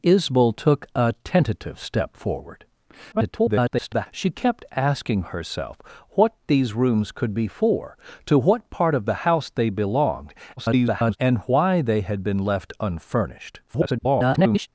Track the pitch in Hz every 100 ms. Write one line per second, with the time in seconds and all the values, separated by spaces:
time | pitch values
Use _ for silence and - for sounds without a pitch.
0 | 170 190 - 127 120 110 156 143 - -
1 | 117 - - 180 - 90 - 82 - 117
2 | 80 _ 104 69 65 - - _ _ -
3 | - 208 - - 226 202 123 123 - 113
4 | - - 185 - 254 233 - - 139 139
5 | - 101 87 87 80 - 64 - - -
6 | _ - 220 _ - 143 123 107 127 110
7 | 104 - 117 104 110 - 226 135 - -
8 | - - - 143 135 226 _ - 165 143
9 | 104 95 170 165 - - 113 101 101 123
10 | 139 65 73 - - - 113 127 120 107
11 | 117 104 131 120 - 131 185 180 120 107
12 | 101 104 98 98 98 98 - - 104 82
13 | - 120 85 - - - _ 127 - 123
14 | 131 135 - 143 185 110 -